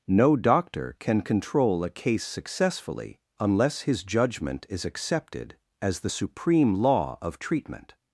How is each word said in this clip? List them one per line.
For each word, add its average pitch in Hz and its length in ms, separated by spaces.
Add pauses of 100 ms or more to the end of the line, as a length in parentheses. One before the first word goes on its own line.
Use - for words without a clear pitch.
No 117 280
doctor 113 640
can 107 220
control 104 640
a 87 60
case 110 360
successfully - 920 (200)
unless 107 420
his 127 220
judgment 95 680
is 92 140
accepted - 720 (260)
as 98 180
the - 100
supreme 143 680
law 98 480
of 85 180
treatment. - 540 (200)